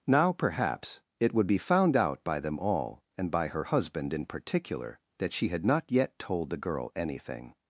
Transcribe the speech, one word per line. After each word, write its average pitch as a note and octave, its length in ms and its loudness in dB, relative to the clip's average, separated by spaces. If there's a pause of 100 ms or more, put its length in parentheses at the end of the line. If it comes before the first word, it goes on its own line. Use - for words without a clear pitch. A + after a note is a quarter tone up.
Now, D3+ 240 6
perhaps, F#2+ 680 -2 (200)
it A#2 140 2
would G#2+ 160 2
be G2 100 4
found F3+ 380 4
out E2 280 2
by D#2 160 0
them D2+ 200 -4
all, D#2+ 420 -2 (140)
and F2+ 160 -2
by E2+ 160 0
her D2+ 160 -4
husband D2+ 480 -2
in D2+ 140 -4
particular, C2+ 760 -6 (180)
that F#2 160 -4
she A2 140 0
had E2 160 -2
not C#3 240 2
yet B2+ 300 0
told E2+ 320 -4
the E2+ 80 -4
girl C#2+ 380 -4
anything. C2 600 -6 (140)